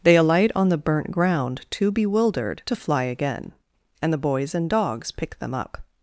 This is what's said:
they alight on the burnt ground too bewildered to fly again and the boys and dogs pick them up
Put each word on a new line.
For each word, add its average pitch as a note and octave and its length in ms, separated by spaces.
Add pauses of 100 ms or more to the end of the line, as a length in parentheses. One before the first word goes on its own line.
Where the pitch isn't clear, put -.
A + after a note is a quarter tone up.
they E3+ 120
alight E3+ 400
on F#3+ 140
the F3 80
burnt D#3 340
ground D#3 580
too G3+ 220
bewildered G3+ 720
to B3 100
fly C#3+ 280
again B2+ 500 (480)
and E3 100
the D#3 60
boys C#3 380
and E3 160
dogs D#3+ 420
pick - 280
them A#2+ 140
up - 260 (240)